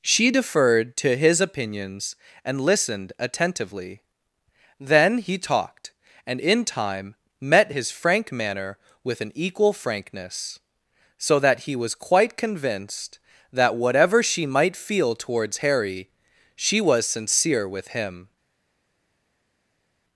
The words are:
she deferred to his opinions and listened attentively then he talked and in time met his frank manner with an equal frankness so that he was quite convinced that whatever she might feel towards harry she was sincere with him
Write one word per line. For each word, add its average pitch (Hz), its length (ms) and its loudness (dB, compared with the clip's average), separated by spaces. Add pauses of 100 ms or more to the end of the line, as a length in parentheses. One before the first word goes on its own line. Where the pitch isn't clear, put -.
she 240 300 4
deferred 123 680 4
to 127 200 2
his 160 240 4
opinions 104 720 -4 (300)
and 135 160 -4
listened 127 580 0
attentively 101 800 -4 (800)
then 156 380 4
he 190 180 -4
talked - 540 -4 (340)
and 127 140 -6
in 202 240 2
time 101 540 -6 (240)
met 170 320 4
his 127 200 -6
frank 196 400 -2
manner 98 460 -6 (260)
with 120 200 -4
an 107 120 -8
equal 190 380 0
frankness 101 840 -8 (580)
so - 220 2
that 135 220 4
he 143 140 -8
was 117 200 -4
quite 214 420 2
convinced 135 840 -6 (320)
that 123 240 4
whatever 139 480 2
she - 220 -2
might 147 320 0
feel 156 380 -2
towards 113 500 -4
harry 104 460 -2 (480)
she - 240 0
was 127 260 2
sincere 110 600 -2
with 95 200 -8
him 95 420 -8 (1900)